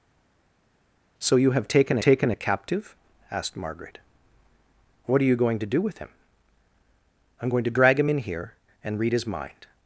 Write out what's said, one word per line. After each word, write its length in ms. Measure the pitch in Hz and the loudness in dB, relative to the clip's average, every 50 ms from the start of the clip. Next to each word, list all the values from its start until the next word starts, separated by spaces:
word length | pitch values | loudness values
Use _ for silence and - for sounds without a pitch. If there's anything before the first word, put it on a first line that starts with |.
| _ _ _ _ _ _ _ _ _ _ _ _ _ _ _ _ _ _ _ _ _ _ _ _ | _ _ _ _ _ _ _ _ _ _ _ _ _ _ _ _ _ _ _ _ _ _ _ _
"So 180 | - - 139 | -2 2 2
you 140 | 127 135 131 | 4 4 4
have 160 | 123 117 104 | 2 0 -2
taken 320 | - - 143 139 - 143 117 | 2 2 2 4 4 0 2
taken 320 | - 143 135 135 - 127 | 4 4 4 4 4 -2
a 40 | 101 | -2
captive?" 600 | - - - 101 95 - - 170 202 220 - - _ _ _ _ _ _ _ | -2 0 -2 -2 -2 -2 -6 -6 -6 -6 -12 -20 _ _ _ _ _ _ _
asked 260 | 107 95 - - _ | -8 -8 -8 -8 _
Margaret. 420 | 104 90 80 78 82 - - _ - _ _ _ _ _ _ _ _ _ _ _ _ _ _ _ _ _ _ _ _ _ | -8 -10 -10 -10 -12 -16 -18 _ -20 _ _ _ _ _ _ _ _ _ _ _ _ _ _ _ _ _ _ _ _ _
"What 160 | - 127 139 | -2 0 0
are 40 | 135 | 2
you 120 | 131 127 | 2 2
going 220 | 117 123 117 117 107 | 2 2 0 0 -4
to 80 | 110 | -4
do 140 | 104 120 156 | -4 -4 -2
with 180 | 202 214 - - | -2 -4 -8 -10
him?" 100 | - - _ _ _ _ _ _ _ _ _ _ _ _ _ _ _ _ _ _ _ _ _ _ _ _ _ _ | -18 -18 _ _ _ _ _ _ _ _ _ _ _ _ _ _ _ _ _ _ _ _ _ _ _ _ _ _
"I'm 80 | 131 127 | -4 -2
going 160 | 120 123 113 | -2 0 -2
to 60 | 117 | 0
drag 280 | 113 127 131 131 135 139 | 2 4 4 4 4 4
him 120 | 147 147 | 0 0
in 100 | 147 143 | -2 -2
here 360 | 113 101 85 82 - - _ _ _ _ _ _ | -4 -6 -8 -8 -8 -12 _ _ _ _ _ _
and 160 | - 107 107 104 | -8 -6 -4 -2
read 140 | 113 117 | -2 0
his 140 | 113 117 107 | 0 -2 -2
mind. 400 | 113 95 78 67 64 - _ - _ _ _ _ | -4 -8 -8 -8 -12 -14 _ -20 _ _ _ _